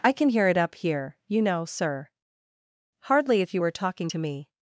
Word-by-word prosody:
"I 245 Hz, -, +7 dB
can 290 Hz, +1 st, +2 dB
hear 220 Hz, -6 st, +4 dB
it 180 Hz, -1 st, +4 dB
up 170 Hz, -1 st, +1 dB
here, 145 Hz, -6 st, -4 dB
you 215 Hz, +1 st, +1 dB
know, 180 Hz, -6 st, 0 dB
sir." 150 Hz, -4 st, -4 dB, 0.9 s
"Hardly 270 Hz, -6 st, +4 dB
if 180 Hz, -2 st, -4 dB
you 185 Hz, -, 0 dB
were 170 Hz, -1 st, +1 dB
talking 185 Hz, -2 st, -4 dB
to 165 Hz, -, -5 dB
me." 145 Hz, -3 st, -6 dB
180 Hz, 205 wpm, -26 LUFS, 160-215 Hz, 0.9 s, I